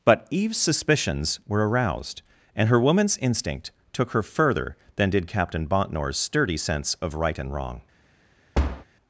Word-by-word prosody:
But - - +6
Eve's 215 +7 0
suspicions 145 - +2
were 105 +1 +1
aroused, 125 +3 -1 0.3
and 110 +1 +2
her 120 -1 +6
woman's 200 - +4
instinct 115 - -2 0.2
took - - -1
her - - +1
further - - 0 0.2
than 100 -1 +2
did 95 -3 0
Captain 85 -2 -3
Bontnor's 80 -7 -1
sturdy 80 - +1
sense 75 -2 -1
of - - -5
right 80 0 -1
and 70 +1 -7
wrong. 65 -4 -7
100 Hz, 145 wpm, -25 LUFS, 75-125 Hz, 0.3 s, But